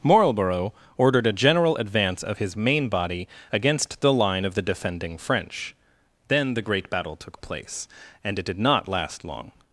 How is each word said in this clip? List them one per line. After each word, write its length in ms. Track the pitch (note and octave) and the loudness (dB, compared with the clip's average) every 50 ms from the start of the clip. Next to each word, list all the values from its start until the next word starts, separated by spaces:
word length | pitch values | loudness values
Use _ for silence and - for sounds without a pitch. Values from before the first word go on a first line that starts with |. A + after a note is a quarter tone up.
| - | 6
Marlborough 680 | C#3+ F#3 A3 G#3 D#3 A2+ G#2 F#2+ F#2 F2+ F2+ F2+ G#2+ - - - - _ | 6 6 6 6 4 2 2 0 0 0 0 -2 -4 -6 -12 -20 -12 _
ordered 300 | - B2+ C3 B2+ B2 A2+ | 4 4 6 6 4 2
a 60 | A2+ G2+ | 2 2
general 440 | F#2+ A#2+ C#3 D#3+ F3 E3+ E3 D3+ | 4 4 4 4 4 2 2 2
advance 460 | - A2+ G2+ G2 A2 G2+ F#2 F2+ - | 0 -4 0 2 2 2 2 0 -4
of 160 | - - G#2 - | -6 -8 -4 -4
his 180 | A2 F#2+ F2 | -4 -4 -4
main 320 | G#2+ G#2+ B2 C#3+ D3+ C#3 A2+ | -2 0 0 0 0 0 0
body 400 | G2 F2+ F2 F2 F2+ F2 F2+ _ - - - - | 0 -2 -2 -2 -4 -6 -8 _ -16 -20 -10 -4
against 500 | - G#2+ G#2+ C#3 D3+ D3 - - - _ | -4 0 2 2 0 0 -4 -6 -6 _
the 120 | - C#3 | 2 2
line 320 | C#3 B2 G#2+ G2 F#2 F#2 F#2+ | 4 4 2 2 2 0 -2
of 100 | G2 F#2 | -2 -2
the 80 | G#2 | -2
defending 540 | F#2 G2 F#2 - - G2 F2 E2+ E2+ E2 E2 | -2 -2 -4 -4 -4 -6 -6 -6 -8 -8 -10
French. 580 | E2 - - C3+ G#2 - - - - - - - _ _ _ _ _ _ _ _ _ _ - | -10 -4 -2 -2 -2 -2 -8 -12 -12 -12 -14 -14 _ _ _ _ _ _ _ _ _ _ 0
Then 260 | C3+ D3 C#3 C3 A#2+ | 0 0 2 0 -2
the 80 | A2+ | -4
great 280 | G2+ G#2+ G#2 F#2+ F2+ - | -2 -2 -2 -2 -2 -4
battle 260 | G2+ F2+ E2+ E2 D2+ | -4 -4 -4 -6 -10
took 240 | - - - - _ | -12 -14 -18 -18 _
place, 460 | - - F2 C#2+ - - - - - _ - - - - - _ | -12 -10 -10 -10 -10 -12 -12 -12 -12 _ -18 -20 -20 -20 -20 _
and 160 | - G#2 G2+ G2 | -8 -6 -4 -4
it 60 | F2 | -4
did 140 | - F2+ G2 | -6 -4 0
not 280 | A2 C3+ C#3+ G#2+ - | 2 2 2 2 0
last 380 | - G2 F2+ D#2+ D2 - - - | -2 -4 -4 -4 -4 -8 -12 -12
long. 280 | E2 D2 A1+ A#1+ - _ _ _ _ | -10 -10 -10 -12 -14 _ _ _ _